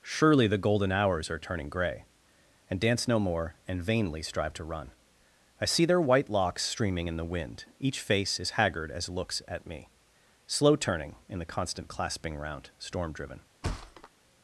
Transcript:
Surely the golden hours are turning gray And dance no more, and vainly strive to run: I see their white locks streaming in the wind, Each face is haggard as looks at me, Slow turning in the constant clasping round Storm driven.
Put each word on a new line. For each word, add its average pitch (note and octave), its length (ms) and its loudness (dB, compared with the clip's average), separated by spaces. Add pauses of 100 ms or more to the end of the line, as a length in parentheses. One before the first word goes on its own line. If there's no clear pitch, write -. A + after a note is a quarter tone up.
Surely D3 460 6
the G2+ 100 2
golden G2+ 340 4
hours F#2+ 380 2
are E2 80 -4
turning D2+ 320 -6
gray E2+ 360 -2 (640)
And F#2+ 100 -2
dance A#2 280 2
no A#2 120 4
more, E2 360 -2 (120)
and F#2 160 -4
vainly F2 400 0
strive D#2 300 -4
to - 100 -10
run: D#2 280 -8 (680)
I G#2+ 60 0
see E3 200 4
their F3+ 160 4
white C3+ 260 6
locks F#2+ 380 2
streaming F2+ 440 0
in E2 100 -2
the E2 80 -2
wind, E2+ 400 -6 (160)
Each C3+ 180 -2
face G2 400 0
is F#2 120 -6
haggard D#2+ 420 0
as E2+ 160 -6
looks F2+ 400 -6
at E2+ 180 -10
me, E2 220 -14 (580)
Slow D3 300 4
turning D#2 400 -4 (100)
in G2+ 120 -6
the E2 60 -6
constant - 440 -6
clasping E2 480 -6
round D2 420 -10
Storm E2+ 320 -6
driven. C#2 300 -12 (1040)